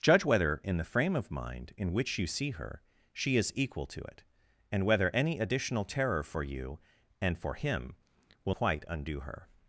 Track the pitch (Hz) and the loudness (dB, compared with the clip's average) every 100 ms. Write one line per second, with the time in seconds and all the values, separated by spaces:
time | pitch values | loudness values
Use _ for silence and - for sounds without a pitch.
0 | - 185 143 113 80 78 95 87 80 117 | 8 6 6 4 4 2 0 -2 0 0
1 | 160 165 - 71 60 62 62 - 95 95 | 2 0 -2 -6 -6 -10 -12 -4 -2 0
2 | 135 - 87 - 143 82 55 - _ _ | -2 -2 -4 -4 -6 -6 -10 -12 _ _
3 | _ - 139 127 101 - 135 - 69 - | _ -6 2 2 2 -2 -4 -4 -8 -8
4 | - - _ _ _ _ _ 101 98 107 | -12 -14 _ _ _ _ _ 0 4 6
5 | 92 120 156 151 101 131 - 117 98 135 | 4 2 0 0 0 0 0 -2 -2 -2
6 | 135 85 71 80 71 67 64 76 _ _ | 0 0 -2 -4 -4 -6 -6 -10 _ _
7 | _ _ 95 85 82 - 143 90 62 - | _ _ -2 0 -4 -4 -4 -4 -6 -14
8 | _ _ _ _ - 95 113 76 - 80 | _ _ _ _ -2 0 2 0 -4 -6
9 | 73 71 67 - - - | -4 -6 -6 -12 -16 -20